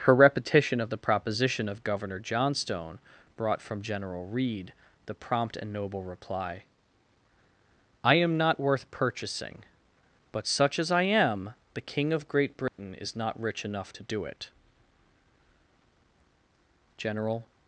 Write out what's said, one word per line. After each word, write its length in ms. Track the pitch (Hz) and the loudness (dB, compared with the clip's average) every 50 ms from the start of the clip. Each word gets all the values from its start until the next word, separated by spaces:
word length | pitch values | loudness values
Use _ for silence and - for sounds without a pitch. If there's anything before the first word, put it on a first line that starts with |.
| - | 8
Her 120 | - 131 | 8 10
repetition 640 | 123 139 139 - 131 120 - - 151 139 - 127 120 | 10 10 8 8 4 -2 4 4 4 4 4 -2 -2
of 80 | 113 113 | -2 -4
the 80 | 120 | -6
proposition 720 | 104 - - 110 101 - 113 107 101 127 127 - - 113 104 | -4 0 2 2 2 2 -2 0 0 0 0 0 -2 -4 -4
of 140 | 101 107 - | -6 -4 -2
Governor 340 | 107 101 98 104 95 95 | -4 -2 -2 -4 -6 -8
Johnstone 800 | 95 110 - 110 117 131 143 143 - - - 104 87 82 80 85 - _ - - - - _ _ | -8 -6 -4 -2 0 0 0 -2 -4 -4 -4 -6 -6 -6 -10 -12 -16 _ -20 -20 -20 -20 _ _
brought 240 | - 113 110 98 80 | -4 0 0 0 -2
from 220 | - - 113 101 101 | -2 -8 -8 -6 -4
General 420 | 110 104 101 98 95 90 87 90 | -6 -6 -4 -4 -6 -6 -8 -8
Reed 480 | 95 107 127 131 123 110 98 90 78 - _ - - _ _ _ | -6 -4 -2 -2 -2 -4 -6 -8 -12 -16 _ -20 -20 _ _ _
the 80 | - 104 | -14 -12
prompt 420 | _ - - 127 117 117 113 - | _ -4 -2 0 0 0 -2 -4
and 160 | - - 104 | -8 -8 -6
noble 300 | 101 104 101 98 101 98 | -6 -6 -6 -4 -6 -6
reply: 640 | 92 92 90 - - - 98 92 92 90 87 95 - _ _ _ _ _ _ _ _ _ _ _ _ _ _ _ _ _ _ _ _ _ _ _ _ _ _ _ - | -6 -8 -12 -12 -8 -6 -6 -4 -4 -6 -8 -10 -14 _ _ _ _ _ _ _ _ _ _ _ _ _ _ _ _ _ _ _ _ _ _ _ _ _ _ _ 4
"I 120 | 120 143 | 6 6
AM 200 | 170 175 170 165 | 6 6 4 2
NOT 240 | 160 160 160 160 - | 2 2 2 2 2
WORTH 300 | 139 139 139 127 - _ | 2 2 2 2 0 _
PURCHASING; 760 | - - 135 123 - - - - - - - - - - - - _ _ _ _ _ _ _ _ _ _ _ _ | -2 0 0 0 0 -4 -8 -8 -8 -8 -10 -10 -12 -16 -20 -20 _ _ _ _ _ _ _ _ _ _ _ _
BUT 160 | - 110 - | -8 -6 -2
SUCH 320 | - - - 139 143 - - | -2 2 4 4 4 4 0
AS 120 | 165 160 | 0 2
I 120 | 180 175 180 | 2 2 4
AM, 500 | 190 208 220 175 123 107 98 92 104 117 _ _ _ _ | 4 4 4 4 4 2 -2 -6 -10 -12 _ _ _ _
THE 60 | 143 | -12
KING 320 | - - - 147 143 151 160 | -12 -4 -2 -2 0 0 0
OF 140 | 156 147 | -2 -2
GREAT 300 | _ - 143 143 - - | _ 2 2 2 2 -2
BRITAIN 380 | - 131 127 _ - 101 95 92 | -6 -6 -6 _ -8 -12 -12 -12
IS 200 | - 101 - - | -10 -10 -8 -6
NOT 240 | 117 113 110 - - | -4 -4 -4 -4 -4
RICH 240 | 113 110 - - - | -4 -4 -4 -4 -6
ENOUGH 300 | 107 104 98 92 - | -4 -4 -4 -6 -8
TO 140 | - - 92 | -12 -16 -8
DO 200 | - 110 104 85 | -6 -4 -4 -4
IT." 260 | 65 - _ - - _ _ _ _ _ _ _ _ _ _ _ _ _ _ _ _ _ _ _ _ _ _ _ _ _ _ _ _ _ _ _ _ _ _ _ _ _ _ _ _ _ _ _ _ _ _ _ _ _ | -6 -10 _ -18 -18 _ _ _ _ _ _ _ _ _ _ _ _ _ _ _ _ _ _ _ _ _ _ _ _ _ _ _ _ _ _ _ _ _ _ _ _ _ _ _ _ _ _ _ _ _ _ _ _ _
General 520 | - - 110 107 107 110 110 113 117 117 _ _ _ _ | -4 -4 -2 -2 0 -2 -2 -2 -4 -6 _ _ _ _